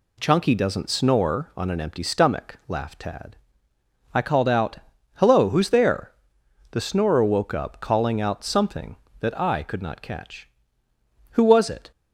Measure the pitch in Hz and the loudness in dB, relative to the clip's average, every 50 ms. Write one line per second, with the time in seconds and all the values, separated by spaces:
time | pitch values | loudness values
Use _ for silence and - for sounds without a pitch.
0 | _ _ _ - - - 151 175 - 151 120 98 95 98 - 95 76 - - - | _ _ _ -8 0 2 2 2 4 2 2 2 0 -2 -2 -4 -6 -6 -4 0
1 | 131 127 131 113 92 78 78 123 165 - _ - 92 92 87 85 78 78 - - | 2 2 2 2 2 0 -2 -4 -6 -10 _ -6 -4 -4 -4 -4 -6 -6 -8 -8
2 | 85 - - - 170 143 98 - - - - _ _ - 92 71 69 - - _ | -8 -6 0 2 2 2 2 -4 -8 -14 -20 _ _ -8 -8 -8 -8 -10 -16 _
3 | - - - - - - - - _ _ _ _ _ _ _ _ _ _ _ _ | -14 -12 -12 -12 -16 -18 -20 -20 _ _ _ _ _ _ _ _ _ _ _ _
4 | _ _ - 127 - - 151 135 123 123 120 117 113 - - - - - _ _ | _ _ -4 -4 -2 0 0 0 2 2 2 0 0 -2 -6 -14 -20 -20 _ _
5 | _ _ _ - 190 226 262 196 117 95 123 170 196 - - 240 240 156 82 - | _ _ _ 2 4 6 6 6 4 4 2 0 2 2 2 2 2 2 0 -2
6 | - - _ _ _ _ _ _ _ _ _ _ _ - - 117 - - - 190 | -8 -18 _ _ _ _ _ _ _ _ _ _ _ -8 -6 -6 -6 -2 -2 0
7 | 214 214 170 131 110 104 104 101 101 - - 80 67 65 - - - - 113 110 | 2 2 2 2 2 2 2 0 -2 -2 -6 -6 -6 -8 -12 -14 -2 0 0 2
8 | 117 117 113 107 107 104 101 - - - - 202 208 196 - - - 55 - _ | 2 0 0 0 -2 -2 -4 -4 -8 -2 0 0 0 0 -4 -10 -12 -12 -16 _
9 | _ _ _ - - 117 - - 180 180 120 76 - - - 92 95 80 - - | _ _ _ -6 -6 -4 -4 -2 -2 -2 -2 -4 -4 -8 -8 -8 -6 -8 -10 -10
10 | - - 107 - - _ - - - _ _ _ _ _ _ _ _ _ _ _ | -12 -12 -12 -12 -12 _ -20 -20 -20 _ _ _ _ _ _ _ _ _ _ _
11 | _ _ _ _ _ _ - - 226 220 226 226 214 - - - - - _ _ | _ _ _ _ _ _ 0 2 6 6 6 6 4 0 -6 -12 -14 -20 _ _
12 | _ _ | _ _